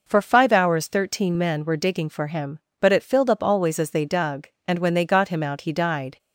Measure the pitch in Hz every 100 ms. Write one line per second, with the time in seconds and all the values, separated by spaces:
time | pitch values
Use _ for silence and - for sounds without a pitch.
0 | _ 208 - 240 262 208 180 165 - 196
1 | 190 - 190 170 175 151 151 156 190 180
2 | 156 - 147 160 139 156 _ _ 196 202
3 | - 262 254 214 202 202 170 160 156 160
4 | 147 180 156 139 - _ - 175 175 175
5 | 170 190 196 165 147 143 - 156 170 151
6 | 131 - _